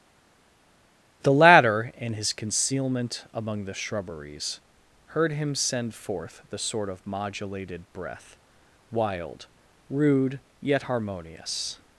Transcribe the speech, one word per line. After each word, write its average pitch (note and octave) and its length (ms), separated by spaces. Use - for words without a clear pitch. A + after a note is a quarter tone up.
The C#3 80
latter, C#3 680
in A#2 160
his G#2 180
concealment B2+ 1000
among G#2+ 340
the F#2+ 80
shrubberies, D#2 840
heard D#3 240
him D3 220
send A#2+ 400
forth E2 460
the G#2 80
sort G#2 320
of F#2 160
modulated G2 800
breath, D#2+ 420
wild, G2 560
rude, C3+ 520
yet C3+ 220
harmonious. G2 920